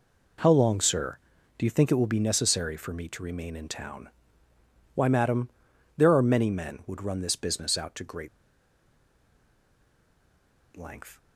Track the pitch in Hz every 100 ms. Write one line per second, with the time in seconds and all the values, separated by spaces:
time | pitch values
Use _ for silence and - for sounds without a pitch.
0 | _ _ _ - 165 156 117 101 - 87
1 | 67 - _ _ _ - 117 - 147 131
2 | 117 110 107 107 113 95 82 78 - 85
3 | 85 - 87 87 85 80 78 - 73 67
4 | - _ _ _ _ _ _ _ _ -
5 | 131 127 120 120 120 _ _ _ _ -
6 | 160 151 123 123 110 95 80 71 85 90
7 | 98 95 90 - 87 - 82 87 78 -
8 | 87 85 78 _ _ _ _ _ _ _
9 | _ _ _ _ _ _ _ _ _ _
10 | _ _ _ _ _ _ _ - 80 58
11 | - - _